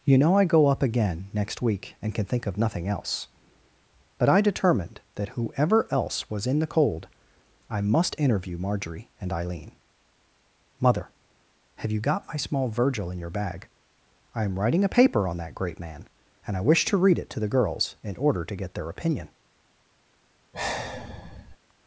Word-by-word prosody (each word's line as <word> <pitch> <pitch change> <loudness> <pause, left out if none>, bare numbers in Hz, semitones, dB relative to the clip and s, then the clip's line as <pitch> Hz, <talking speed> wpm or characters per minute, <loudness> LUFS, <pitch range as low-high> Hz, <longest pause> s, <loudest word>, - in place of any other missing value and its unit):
You 135 -1 +7
know 155 +8 +6
I 200 0 +6
go 160 -4 +6
up 140 -1 +3
again 105 -9 0
next 105 0 -3
week, 110 -5 -2
and 110 0 -4
can 105 - -1
think 120 +2 -3
of 100 -1 -4
nothing 105 -5 -1
else. 105 - -3 0.9
But - - +4
I 195 - +7
determined 180 - +1
that 100 -1 -5
whoever 150 - +1
else - - -1
was 105 +1 -4
in 135 +3 +2
the 155 - +2
cold, 150 - +1 0.6
I 105 - -2
must 110 - +2
interview 100 - 0
Marjorie 100 +1 -5
and 95 -3 -6
Eileen. 85 -2 -5 1.1
Mother, - - +2 0.6
have 110 - -5
you 110 - 0
got 150 - -1
my - - -8
small 140 -2 -1
Virgil 120 -5 -1
in 90 - -7
your 85 0 -8
bag? 95 0 -5 0.7
I 110 - -2
am 95 -2 -2
writing 120 - +3
a 195 - +3
paper 245 - +5
on 85 - -4
that 85 -1 -8
great 90 -3 -5
man, 80 -3 -12 0.4
and 105 - -2
I 95 - -3
wish 160 +7 +5
to 200 - +3
read 190 -2 +5
it - - -6
to - - -6
the 105 - -1
girls 125 -1 +1
in 100 -3 -7
order 135 - +1
to 105 - -6
get 95 -1 -8
their 80 - -6
opinion." 160 - -3
110 Hz, 175 wpm, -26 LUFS, 95-145 Hz, 1.1 s, You